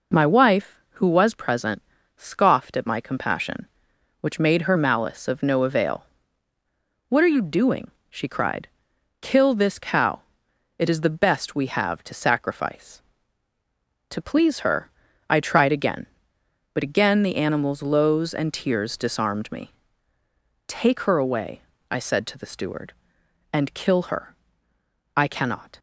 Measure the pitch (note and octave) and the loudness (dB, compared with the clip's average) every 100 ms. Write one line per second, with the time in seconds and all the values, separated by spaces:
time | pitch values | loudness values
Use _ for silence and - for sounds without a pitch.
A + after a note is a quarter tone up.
0 | _ E3 D3+ A3 C4 G3 - _ _ - | _ 2 4 6 6 4 -2 _ _ -2
1 | F#3 E3+ G#3+ - - A#2+ A2 G#2 _ _ | 2 4 2 0 -4 -4 -4 -6 _ _
2 | _ _ - - G3 C3 - - A#2 A2+ | _ _ -16 2 4 4 0 -6 -4 -6
3 | - C3 A#2 F2 - - - _ _ _ | -6 -6 -4 -4 -4 -10 -14 _ _ _
4 | _ _ D3+ - D#3 E3+ E3+ F3+ C#3 A2+ | _ _ -6 0 2 2 2 0 2 0
5 | A2 - - B2+ C#3 C3+ C3 C3 F2 - | -2 -6 -6 -2 0 0 0 0 -2 -4
6 | _ _ _ _ _ _ _ _ _ _ | _ _ _ _ _ _ _ _ _ _
7 | _ C4 F4 C#4+ F3 D#3+ B3+ E3 - _ | _ 2 4 2 0 0 2 0 -6 _
8 | _ - C#3 - G2 - - _ _ _ | _ -10 -8 -2 -2 -4 -12 _ _ _
9 | _ _ - C4+ C4+ A3 G3+ - - D#3 | _ _ 2 4 4 4 0 -2 -2 0
10 | A2+ - _ _ _ _ _ - - D#3+ | 0 -2 _ _ _ _ _ -4 -2 0
11 | D#3+ D#3+ G3 - - C#3+ C3 - F#2 E2 | -2 2 0 2 -4 -4 -2 -2 -4 -6
12 | - - C#3 A#2+ - - - - - - | -10 -2 0 0 -2 -6 -8 -8 -20 -20
13 | _ _ _ _ _ _ _ _ _ _ | _ _ _ _ _ _ _ _ _ _
14 | _ - - D4 E4 - - D2+ - _ | _ -10 -2 2 2 0 -2 -2 -4 _
15 | _ _ _ D#3 - E3 C#3 C#3+ B2 - | _ _ _ 0 2 2 4 2 -2 -4
16 | - _ _ _ _ _ _ - C#3+ E3+ | -14 _ _ _ _ _ _ -6 -2 2
17 | G3+ G#3 G3 - D3+ D3+ C#3+ C#3+ C#3+ D3 | 4 4 2 0 0 0 -2 -2 0 2
18 | D3+ D#3 E3 - D#3 - C#3+ A2+ A2 - | 4 2 -2 -4 -4 -4 -2 -2 -2 -4
19 | A#2+ - G#2+ G#2 G#2+ - - _ _ _ | -4 -2 -2 -2 -8 -12 -14 _ _ _
20 | _ _ _ _ _ _ - - A#3 B3+ | _ _ _ _ _ _ -16 -2 0 0
21 | - E3 C3 A#2+ F#2 - _ _ _ B2+ | 0 0 0 -2 -4 -12 _ _ _ -6
22 | - G#2+ A2+ - - - F#2 - - _ | -2 -2 -4 -12 -16 -8 -8 -8 -14 _
23 | _ _ _ _ _ D#3 C#3+ - - F3+ | _ _ _ _ _ -2 -2 -2 0 0
24 | - - - _ _ _ _ _ _ _ | 0 -8 -10 _ _ _ _ _ _ _
25 | _ - C#3+ - B2+ G#2 - - | _ -2 -2 -2 -4 -4 -10 -20